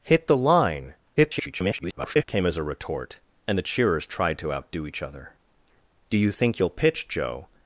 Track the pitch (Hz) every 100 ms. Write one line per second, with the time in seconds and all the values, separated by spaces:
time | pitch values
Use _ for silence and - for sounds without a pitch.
0 | - 160 - 139 131 175 110 73 65 -
1 | _ - 151 - - - 92 - 87 -
2 | - 151 - 101 90 80 73 71 - 73
3 | 62 - _ _ - 95 - - 117 78
4 | - - 85 78 78 69 - 85 76 -
5 | 82 69 64 _ _ _ _ _ _ _
6 | _ 107 104 - 120 - 90 - 156 -
7 | - - 64 62 - _